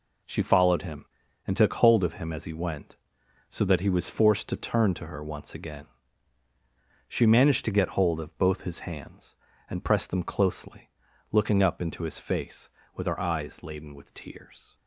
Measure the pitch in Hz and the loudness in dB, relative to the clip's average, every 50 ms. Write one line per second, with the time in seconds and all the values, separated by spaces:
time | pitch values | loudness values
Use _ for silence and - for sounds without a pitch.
0 | _ _ _ _ _ - - - 95 - - 92 90 90 87 80 - 87 78 71 | _ _ _ _ _ -4 -4 -4 2 4 4 4 6 4 2 0 -2 -6 -10 -10
1 | - _ _ _ _ _ _ _ _ - 95 - 110 104 - - - 117 117 104 | -14 _ _ _ _ _ _ _ _ -4 2 2 2 2 4 6 6 6 6 6
2 | 90 82 - - 82 80 78 78 - 82 80 82 87 85 78 73 - _ - _ | 2 0 -2 -4 -6 -6 -6 -6 -8 -8 -6 -4 -4 -4 -4 -6 -10 _ -20 _
3 | _ _ _ _ _ _ _ _ _ _ - - 110 92 95 82 87 98 92 90 | _ _ _ _ _ _ _ _ _ _ -4 -2 2 2 2 2 2 0 0 0
4 | - - - - 113 107 104 - - - 101 - - - - 117 113 101 90 - | -2 -2 0 4 4 4 4 2 -2 -6 -6 -6 -6 -2 0 2 2 2 2 -2
5 | - 78 78 73 76 76 76 76 - - - - 90 87 76 71 71 _ _ _ | -6 -10 -8 -8 -6 -6 -8 -8 -8 -10 -12 -10 -8 -8 -10 -10 -12 _ _ _
6 | _ _ _ _ _ _ _ _ _ _ _ _ _ _ _ _ _ _ _ _ | _ _ _ _ _ _ _ _ _ _ _ _ _ _ _ _ _ _ _ _
7 | _ _ - - 120 110 110 120 135 147 135 - - 117 98 101 92 - - 98 | _ _ 0 2 4 6 6 6 6 4 2 0 -2 0 2 2 0 2 0 0
8 | 95 87 82 80 80 - _ _ 95 92 92 - - 92 82 - - 90 82 76 | 2 2 0 -2 -6 -10 _ _ 0 0 2 0 -4 -8 -8 -6 -8 -8 -8 -10
9 | 69 - 87 - - - _ _ _ _ _ _ _ _ 101 92 - - 110 98 | -10 -14 -18 -20 -20 -20 _ _ _ _ _ _ _ _ -8 -8 0 0 0 0
10 | - - - 92 87 - - - 101 92 - - - - - - _ _ _ _ | 2 -2 -4 -4 -4 -4 0 0 0 0 0 -4 -12 -14 -16 -20 _ _ _ _
11 | _ _ _ _ _ _ - 107 101 - 107 98 98 87 - _ 90 82 - - | _ _ _ _ _ _ 0 0 2 4 2 4 4 2 2 _ -6 -6 -4 -4
12 | 85 80 - - - - 95 85 71 - - - - _ _ _ _ _ _ - | -6 -6 -6 -8 -4 -4 -4 -4 -4 -8 -14 -20 -20 _ _ _ _ _ _ -6
13 | - 92 80 - 92 87 85 78 76 73 - - - 80 78 76 76 73 71 71 | -4 -4 -4 -2 -2 -2 -2 -2 -4 -8 -12 -12 -12 -10 -10 -10 -10 -12 -14 -14
14 | 71 - _ - - - - - - - - - - - _ _ _ | -16 -16 _ -16 -14 -14 -14 -14 -18 -20 -20 -20 -20 -20 _ _ _